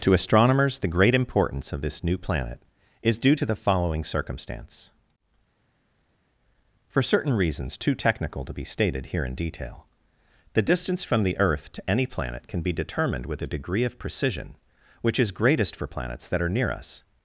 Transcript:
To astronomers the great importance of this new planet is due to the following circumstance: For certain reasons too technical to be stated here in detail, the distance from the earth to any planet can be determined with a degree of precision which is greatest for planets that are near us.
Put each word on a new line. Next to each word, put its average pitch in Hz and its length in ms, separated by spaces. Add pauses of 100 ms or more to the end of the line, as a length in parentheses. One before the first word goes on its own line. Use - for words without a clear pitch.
To 95 140
astronomers 131 640
the - 80
great 92 260
importance 107 580
of 71 100
this 73 220
new 85 140
planet 64 460 (400)
is 113 160
due 147 160
to 147 120
the 110 120
following 87 480
circumstance: - 880 (2000)
For 135 120
certain 143 320
reasons 78 420
too 139 200
technical - 480
to 71 100
be 69 100
stated 69 440
here 78 160
in 64 100
detail, 67 540 (680)
the 110 80
distance 180 420
from 110 200
the 92 160
earth 85 320
to - 180
any 123 160
planet 62 400
can 87 160
be 87 100
determined 78 540
with 76 160
a 76 60
degree 85 340
of 120 160
precision 110 600 (440)
which 117 160
is 107 140
greatest 117 440
for 76 120
planets 62 400
that 85 140
are 85 80
near 107 200
us. - 320 (240)